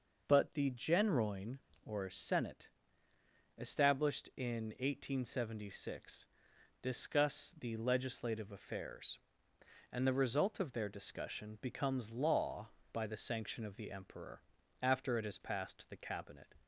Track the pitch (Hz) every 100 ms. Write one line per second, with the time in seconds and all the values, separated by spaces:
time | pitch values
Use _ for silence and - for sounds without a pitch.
0 | _ _ - 143 - - 143 123 - 175
1 | 220 147 107 98 101 135 _ - - 107
2 | 95 - - 165 104 - - _ _ _
3 | _ _ _ _ _ - - - 143 139
4 | 147 - - - 123 117 110 - 135 -
5 | - 135 123 131 113 110 104 - - 78
6 | - - - _ _ _ - _ 131 123
7 | - 147 147 - - - 120 110 117 127
8 | 127 - 117 110 104 101 - 104 76 58
9 | - - _ _ _ _ - - - 123
10 | 131 127 131 127 196 - 156 120 104 101
11 | - - 73 - 107 107 123 - 135 131
12 | 107 113 151 127 73 71 110 - _ 113
13 | 110 107 - 113 110 - 107 101 104 98
14 | 95 92 85 - _ _ _ _ 131 131
15 | - 120 107 - - 101 95 - - 98
16 | - 92 - 71 - -